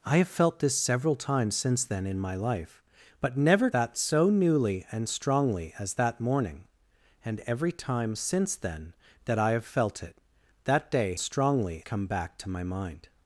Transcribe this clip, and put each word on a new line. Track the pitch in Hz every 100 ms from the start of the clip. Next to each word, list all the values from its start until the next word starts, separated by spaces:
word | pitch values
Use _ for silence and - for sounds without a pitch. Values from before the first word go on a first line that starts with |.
I | - 156
have | 180
felt | - 170 -
this | 143 -
several | - 123 156
times | 131 - 139 107
since | - 127 120
then | - 98 98
in | 95
my | 95
life, | 95 113 104 80 - _ _ - _
but | 139 127
never | 147 196 254
that | 123 117 -
so | - 151 180
newly | 208 175 156 113 95 -
and | 113 113
strongly | - - 139 139 95 80 -
as | 101
that | - 120 -
morning, | 117 139 101 71 - _ _ _ _ _
and | 113 107 -
every | 120 170
time | - - 123 113
since | 110 - 185 196
then | - 92 78 78 - - _
that | - 110
I | 110
have | 117 110
felt | - 107 -
it, | - - _ _ _ _
that | - 147 -
day | 139 101 87
strongly | - - 139 139 95 80
come | - 104 95
back | 98 85 -
to | 95
my | 90
mind. | 90 92 95 71 - _